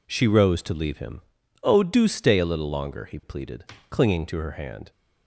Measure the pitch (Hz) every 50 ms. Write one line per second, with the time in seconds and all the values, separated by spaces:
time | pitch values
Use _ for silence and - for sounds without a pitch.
0 | _ _ - - 127 107 104 107 101 95 87 85 - - 90 78 80 76 69 -
1 | 62 57 58 - _ _ _ _ _ _ _ _ - 131 208 202 208 170 - 247
2 | 226 202 - - - 131 104 92 87 85 85 78 78 73 73 71 71 71 69 -
3 | 53 - - 73 _ - - 71 65 64 62 58 - - - - _ _ - -
4 | 139 107 92 82 80 - - 80 80 76 69 - 76 65 53 50 - - _ _
5 | _ _ _ _ _